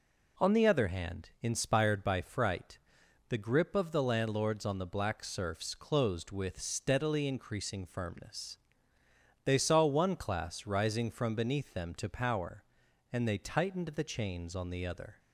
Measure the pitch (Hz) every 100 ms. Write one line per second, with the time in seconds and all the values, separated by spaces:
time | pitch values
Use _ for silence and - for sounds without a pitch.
0 | _ _ _ - 190 220 220 160 98 92
1 | 85 85 - - 117 117 - 110 107 104
2 | 101 92 - - 110 87 - - _ _
3 | _ _ _ 120 110 135 175 202 165 156
4 | 131 113 110 107 107 107 107 95 90 101
5 | 101 - - - 87 80 - - - 147
6 | 117 85 - 98 95 - - - - 139
7 | 151 151 143 131 - 104 - 98 90 -
8 | 87 - - - - - _ _ _ _
9 | _ _ _ _ - 135 - 160 156 139
10 | 185 175 - 87 82 - - 98 110 110
11 | 117 - 117 110 117 143 - - 85 87
12 | 101 - 123 110 85 107 _ _ _ _
13 | _ 123 117 101 - - 190 185 160 147
14 | 147 - 101 87 85 92 90 90 90 85
15 | - - _